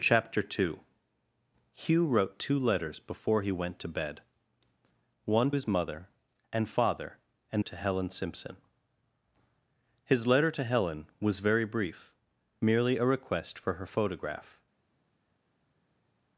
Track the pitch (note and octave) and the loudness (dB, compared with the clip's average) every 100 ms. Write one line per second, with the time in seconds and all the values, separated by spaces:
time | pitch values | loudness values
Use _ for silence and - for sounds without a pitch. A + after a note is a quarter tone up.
0 | - A2+ - - F#2+ - F2+ - _ _ | 4 4 4 -4 -2 0 -2 -2 _ _
1 | _ _ _ _ _ _ _ - - E3 | _ _ _ _ _ _ _ -10 0 2
2 | E3 A#2 G2 - - C#3+ B2 F#2 D#2+ D2+ | 4 4 2 -4 -2 0 2 0 -2 -8
3 | - - - A2 G2+ F2+ F2 F2 F2 E2 | -12 -6 0 2 2 -2 -4 -6 -8 -6
4 | D2+ D2 _ _ _ _ _ _ _ _ | -6 -8 _ _ _ _ _ _ _ _
5 | _ _ - A2 C3 C#3+ A2+ F#2 D#2+ D2+ | _ _ 0 2 2 0 0 0 0 -6
6 | F#2 _ _ _ _ A2+ A2 - A2+ E2 | -14 _ _ _ _ -4 -2 2 0 0
7 | D2+ - _ _ _ G#2 - F2+ F#2+ F#2+ | -8 -14 _ _ _ -4 -4 -4 -2 -2
8 | F#2 - F2+ - - F#2+ _ _ _ _ | -4 -6 -8 -8 -14 -16 _ _ _ _
9 | _ _ _ _ _ _ _ _ _ _ | _ _ _ _ _ _ _ _ _ _
10 | _ B2+ A#2 C3 D#3+ D3+ A#2+ B2 F2+ D#2 | _ 2 4 4 4 -2 0 2 2 -4
11 | E2 _ G#2 F#2 G#2 A2+ A2 A2+ F2+ - | -10 _ 0 2 2 2 0 -2 -4 -8
12 | - _ _ _ _ _ A2 A2+ B2 B2+ | -20 _ _ _ _ _ 2 4 2 2
13 | B2 C3+ - F2 - - - F2+ F2+ - | 0 0 -2 -6 -6 -8 -6 -6 -4 -2
14 | G#2 F2 D2+ - - - _ _ _ _ | -2 -2 -8 -8 -14 -20 _ _ _ _
15 | _ _ _ _ _ _ _ _ _ _ | _ _ _ _ _ _ _ _ _ _
16 | _ _ _ | _ _ _